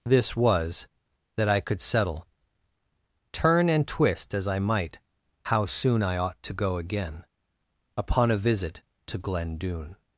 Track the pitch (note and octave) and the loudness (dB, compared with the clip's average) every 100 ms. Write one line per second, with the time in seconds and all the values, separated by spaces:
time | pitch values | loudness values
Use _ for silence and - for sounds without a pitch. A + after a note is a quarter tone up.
0 | A#2+ B2+ A#2 A#2 A#2+ F2+ E2 - - _ | 4 4 4 2 2 4 0 -6 -10 _
1 | _ _ _ - G#2 G2+ - G2+ - A#2 | _ _ _ -2 2 2 0 -4 0 0
2 | F#2 D#2 - _ _ _ _ _ _ _ | 0 -4 -12 _ _ _ _ _ _ _
3 | _ _ _ - D#3+ E3+ F3 D#3 D3 - | _ _ _ 0 2 4 4 2 0 2
4 | C3+ E2+ - G2+ F#2+ F#2+ G2+ A2 E2 - | 2 2 -4 -4 -2 -2 0 0 -2 -10
5 | _ _ _ _ - A2 G#2 - C3 A2+ | _ _ _ _ -2 0 0 0 2 2
6 | G2 F2+ F2+ - - F#2+ G2 F2+ E2+ G#2 | 0 -2 -4 -6 -10 -4 -2 -2 -4 -6
7 | F2 D#2 - _ _ _ _ _ _ - | -6 -10 -16 _ _ _ _ _ _ -8
8 | - - A#2+ G#2+ A2 G#2+ E2+ - _ _ | 0 2 2 2 2 0 -2 -8 _ _
9 | - F#2+ F#2 F2+ E2 D#2+ F#2 E2+ D#2 F#2 | -8 -6 -4 -4 -4 -4 -4 -6 -8 -16
10 | _ | _